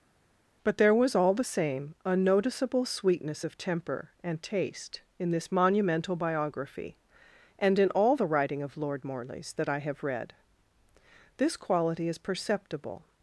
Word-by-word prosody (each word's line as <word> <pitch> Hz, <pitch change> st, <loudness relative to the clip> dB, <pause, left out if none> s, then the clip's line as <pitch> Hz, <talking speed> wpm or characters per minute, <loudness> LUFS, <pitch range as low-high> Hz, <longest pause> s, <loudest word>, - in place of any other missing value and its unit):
But 210 Hz, -, 0 dB
there 210 Hz, -1 st, +8 dB
was 245 Hz, 0 st, +4 dB
all 185 Hz, +1 st, +6 dB
the 260 Hz, -, 0 dB
same 150 Hz, -, -3 dB
a 185 Hz, -1 st, +1 dB
noticeable 240 Hz, +7 st, +2 dB
sweetness 170 Hz, -, -1 dB
of 160 Hz, -, -7 dB
temper 165 Hz, -5 st, -4 dB
and 165 Hz, -2 st, -5 dB
taste 195 Hz, -1 st, -5 dB, 0.2 s
in 180 Hz, -2 st, -2 dB
this 165 Hz, +1 st, -2 dB
monumental 185 Hz, -2 st, +3 dB
biography, 150 Hz, -5 st, -4 dB, 0.6 s
and 195 Hz, 0 st, +4 dB
in 195 Hz, -2 st, +6 dB
all 220 Hz, +10 st, +5 dB
the 210 Hz, -, +1 dB
writing 145 Hz, -3 st, 0 dB
of 140 Hz, -3 st, -9 dB
Lord 145 Hz, -3 st, -5 dB
Morley's 130 Hz, -3 st, -8 dB
that 155 Hz, -1 st, -3 dB
I 140 Hz, 0 st, 0 dB
have 145 Hz, -1 st, -6 dB
read -, -, -4 dB, 1.0 s
this 310 Hz, +6 st, +1 dB
quality 165 Hz, -3 st, 0 dB
is 165 Hz, -1 st, -3 dB
perceptible. 195 Hz, -4 st, -5 dB
175 Hz, 150 wpm, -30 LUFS, 150-195 Hz, 1.0 s, there